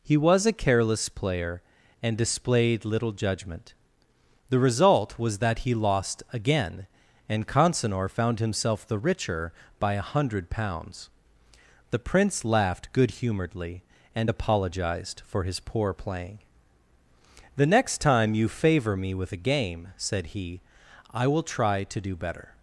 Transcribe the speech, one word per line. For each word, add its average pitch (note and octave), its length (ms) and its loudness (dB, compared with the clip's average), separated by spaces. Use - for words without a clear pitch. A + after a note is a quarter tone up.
He D3 140 4
was F3 280 4
a A3+ 80 4
careless A#2 560 2
player, F2 520 -4
and A2+ 140 0
displayed A#2 680 2
little A2+ 280 -2
judgment. F#2+ 640 -6
The B2+ 100 2
result B2+ 600 4
was A#2 180 -2
that A2+ 220 0
he B2 160 0
lost G2 480 -2
again, G2+ 540 -2
and G#2+ 180 -2
Consinor A2 640 2
found A#2 300 0
himself A2 480 -2
the A2 100 -2
richer G2 560 -4
by G2+ 140 2
a G2+ 80 -2
hundred G#2 480 -2
pounds. F2+ 600 -6
The A#2 80 0
prince F#3+ 440 0
laughed G#2+ 480 0
good B2+ 200 4
humoredly F2+ 720 -6
and A2+ 160 0
apologized F2+ 1000 -2
for G2 160 -2
his F2+ 160 -4
poor G#2 340 -2
playing. F#2+ 460 -8
"The C#3+ 100 4
next A3+ 320 2
time A2+ 360 4
you A2 120 4
favor C3 480 2
me F#2+ 180 -4
with F#2 200 -4
a F2+ 140 -6
game," F#2+ 500 -2
said F#2+ 300 -4
he, F2+ 340 -8
"I B2 140 0
will D#3 160 2
try G#2 400 0
to G#2 180 -6
do F#2+ 140 -4
better." E2 380 -8